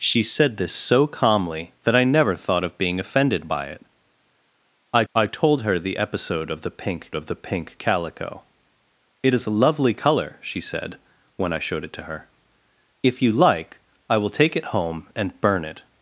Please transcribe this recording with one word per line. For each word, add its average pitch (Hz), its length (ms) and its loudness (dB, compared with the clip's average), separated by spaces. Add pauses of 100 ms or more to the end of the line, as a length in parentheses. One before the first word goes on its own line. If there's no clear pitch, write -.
She 117 200 2
said 127 340 0
this 92 160 -4
so 131 320 4
calmly 95 760 0
that 117 120 2
I 127 100 4
never 131 300 2
thought 87 280 0
of 87 160 -6
being 90 200 0
offended 117 480 0
by 71 200 -4
it. - 180 -16 (1040)
I 117 220 4
I 110 120 2
told 147 380 0
her 101 180 0
the 95 160 -4
episode 85 520 -4
of 80 120 -6
the 90 100 -6
pink - 420 -8
of 78 120 -6
the - 100 -6
pink - 420 -8
calico. 87 640 -4 (800)
"It 127 120 4
is 120 120 0
a 107 120 0
lovely 135 340 4
color," 117 480 0
she - 220 -8
said, - 360 -8 (380)
when 90 160 -2
I 80 80 -4
showed 78 240 -4
it 78 80 -14
to 78 120 -14
her. 78 260 -12 (760)
"If 127 180 2
you 117 120 4
like, 120 480 2 (260)
I 117 80 2
will 104 140 0
take 156 260 2
it - 160 -4
home 82 420 -2
and - 280 -4
burn 95 240 2
it." - 180 -14 (180)